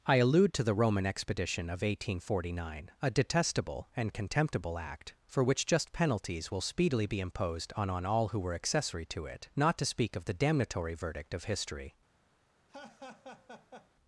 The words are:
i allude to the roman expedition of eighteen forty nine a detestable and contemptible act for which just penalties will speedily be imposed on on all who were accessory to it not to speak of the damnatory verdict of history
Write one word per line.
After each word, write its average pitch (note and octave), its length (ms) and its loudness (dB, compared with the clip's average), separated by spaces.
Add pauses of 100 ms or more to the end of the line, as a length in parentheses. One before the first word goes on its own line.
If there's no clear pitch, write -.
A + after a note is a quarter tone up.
i C#3+ 120 6
allude C#3+ 400 8
to B2+ 80 0
the A2 100 4
roman G2+ 320 4
expedition F#2+ 640 -2
of F2+ 140 -2
eighteen G#2 360 0
forty F2 360 -2
nine E2 360 -6 (140)
a C3+ 80 0
detestable - 840 0
and A2 160 0
contemptible F#2+ 680 -2
act - 340 -12 (140)
for - 160 0
which C3 240 2
just - 240 0
penalties G#2 600 -2
will F#2+ 120 -2
speedily C3 440 2
be G2+ 140 -2
imposed F2+ 560 -4
on G2 140 0
on F2+ 160 -2
all A2 240 2
who A2 100 -2
were F2+ 140 -2
accessory E2+ 540 -2
to D#2 180 -6
it - 320 -12
not D#3 220 4
to C3+ 60 -2
speak - 300 -2
of - 80 -4
the G#2 100 -4
damnatory G2+ 600 0
verdict D#2 400 -6
of F2 100 -6
history C#2+ 520 -6 (2000)